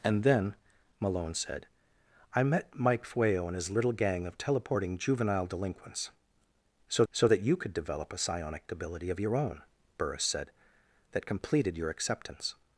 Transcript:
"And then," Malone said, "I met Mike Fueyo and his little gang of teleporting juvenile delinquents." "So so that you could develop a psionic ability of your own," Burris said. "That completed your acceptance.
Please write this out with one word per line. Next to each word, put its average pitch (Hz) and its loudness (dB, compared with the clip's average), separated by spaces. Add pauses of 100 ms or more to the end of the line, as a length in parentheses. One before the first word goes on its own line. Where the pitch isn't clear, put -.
"And 104 4
then," 107 4 (440)
Malone 90 0
said, - -6 (680)
"I 127 4
met 147 0
Mike 123 2
Fueyo 104 2
and 87 -4
his 90 -4
little 117 2
gang 98 0
of 87 -10
teleporting 101 -2
juvenile 104 0
delinquents." - -6 (760)
"So - 4
so - 4
that 104 6
you 139 2
could 98 -8
develop 76 -4
a 90 -8
psionic 80 -4
ability 87 -6
of 90 -2
your 107 0
own," 101 -2 (360)
Burris 76 -2
said. - -4 (600)
"That - -2
completed 101 0
your 82 -4
acceptance. - -6 (220)